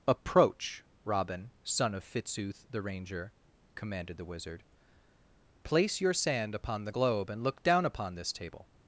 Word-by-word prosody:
"Approach, - - +4 0.2
Robin, 95 +1 -2
son 120 -6 +2
of 95 -2 -7
Fitzooth 100 +4 -5
the 115 -5 -4
Ranger," 95 0 -7 0.4
commanded 90 -5 -7
the 90 - -10
wizard. 85 -1 -10 1.0
"Place 180 +6 +3
your 185 -1 +4
sand 120 -11 +1
upon 105 -1 -5
the 105 - -5
globe 115 -3 +2
and 105 +2 -6
look 135 +1 -1
down 175 +1 +6
upon 100 -5 -3
this 85 0 -3
table." - - -12
105 Hz, 150 wpm, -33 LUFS, 95-120 Hz, 1.0 s, down